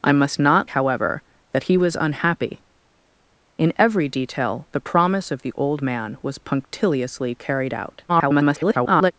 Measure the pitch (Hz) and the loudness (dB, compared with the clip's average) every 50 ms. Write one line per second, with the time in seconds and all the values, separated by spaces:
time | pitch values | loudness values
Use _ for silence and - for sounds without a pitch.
0 | - 131 143 143 139 143 - - 143 143 156 190 - - - 135 135 135 127 117 | 4 4 4 4 2 2 0 2 4 4 4 4 2 0 -2 -2 0 0 0 0
1 | 110 80 - - _ _ _ _ _ _ - 135 - - 185 180 180 175 165 - | -2 -2 -4 -6 _ _ _ _ _ _ -4 -4 0 2 2 2 2 0 0 -2
2 | - 151 143 - - 170 170 _ 123 - - _ _ _ _ _ _ _ _ _ | -2 -2 -2 0 -2 -2 0 _ -4 -8 -8 _ _ _ _ _ _ _ _ _
3 | _ _ _ _ _ _ _ _ _ _ _ - 160 165 - - 208 233 214 196 | _ _ _ _ _ _ _ _ _ _ _ 0 0 0 4 2 2 2 2 0
4 | 151 143 - 135 131 - - - 127 107 101 - 147 _ - 143 _ - - 175 | -2 0 -2 -4 -6 -4 -4 -2 -2 -2 -2 -4 -8 _ -8 -8 _ 0 2 2
5 | 175 180 190 196 180 - 147 131 - 123 - - 139 143 151 143 135 127 123 117 | 4 4 0 -2 -4 -6 -8 -6 -6 -8 -4 -2 -2 -2 -2 -2 -2 -4 -4 -4
6 | 110 107 110 - - 139 135 - _ - 143 139 - _ - - - 190 147 131 | -6 -8 -10 -8 -8 -10 -10 -10 _ -4 -4 -4 -4 _ -6 -2 0 0 0 0
7 | 123 127 - - 131 123 120 _ - - 139 135 131 131 120 113 95 - _ - | -2 -6 -6 -6 -6 -6 -6 _ -6 -4 -4 -2 -2 -4 -6 -8 -10 -12 _ -18
8 | - - 175 165 147 139 143 147 147 147 143 - 160 190 - 127 123 - 190 160 | -6 0 2 2 4 4 2 4 4 2 0 0 0 0 0 0 2 2 4 4
9 | 190 180 - | 4 4 2